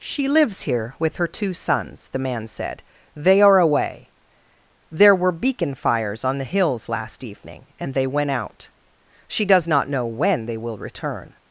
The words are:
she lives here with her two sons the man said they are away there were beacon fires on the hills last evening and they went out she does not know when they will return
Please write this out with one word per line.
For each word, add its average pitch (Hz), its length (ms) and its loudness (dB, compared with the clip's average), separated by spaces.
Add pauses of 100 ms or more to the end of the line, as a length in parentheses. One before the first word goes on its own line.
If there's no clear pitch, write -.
she - 240 -2
lives 277 360 2
here 120 340 -2
with 160 200 -2
her 175 100 0
two 196 260 -2
sons 110 540 -2
the - 100 -8
man 123 300 -4
said 85 340 -4 (340)
they 180 240 4
are 202 200 6
away 135 500 0 (800)
there 196 260 6
were 180 160 0
beacon 170 440 -2
fires 113 500 -2
on 135 140 -2
the 139 40 -4
hills 151 460 0
last 110 340 -6
evening 101 440 -14 (120)
and 131 140 -6
they 135 140 2
went 143 240 0
out 117 400 -6 (560)
she - 180 -2
does 185 220 4
not 151 220 0
know 131 180 -2
when 120 400 -2
they 113 100 -4
will 110 220 -6
return - 560 -8 (160)